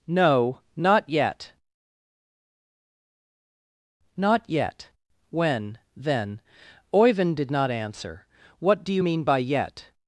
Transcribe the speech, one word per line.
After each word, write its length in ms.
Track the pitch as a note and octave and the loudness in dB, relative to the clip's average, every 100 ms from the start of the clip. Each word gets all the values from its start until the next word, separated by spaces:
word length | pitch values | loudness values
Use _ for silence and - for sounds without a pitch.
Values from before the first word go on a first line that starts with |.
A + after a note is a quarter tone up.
| - | -2
"No; 540 | F3+ E3+ C3+ A#2+ B2+ _ | 2 4 4 2 -4 _
not 320 | - F3 G#3 - | -2 2 2 2
yet." 440 | D3+ A#2 - - _ _ _ _ _ _ _ _ _ _ _ _ _ _ _ _ _ _ _ _ _ _ _ _ _ _ - | 0 0 -4 -18 _ _ _ _ _ _ _ _ _ _ _ _ _ _ _ _ _ _ _ _ _ _ _ _ _ _ -4
"Not 320 | G3 A3+ - | 0 0 0
yet? 400 | D#3 G2+ - - _ _ _ _ | -2 -2 -6 -20 _ _ _ _
When, 480 | D#3 E3 B2 G#2 A2+ _ | -2 0 0 -6 -12 _
then?" 460 | - C#3+ C3 G2+ G#2 _ - - - _ | -8 -4 -2 -4 -10 _ -20 -20 -20 _
Oyvind 460 | F#3+ A#3+ G3 F3 D3+ | 4 4 4 0 -2
did 140 | C3+ | -2
not 180 | C#3+ C3+ | -2 -2
answer. 560 | A#2+ G#2+ - F2+ D#2+ _ _ - _ | -2 -6 -10 -14 -14 _ _ -20 _
"What 260 | E3+ G#3 | 0 0
do 100 | G3 | 0
you 100 | F#3+ | -2
mean 240 | F3+ E3 | 0 -2
by 140 | D3+ C3+ | 0 0
yet?" 520 | B2+ C#3 G2 - - _ | 0 -2 -4 -10 -20 _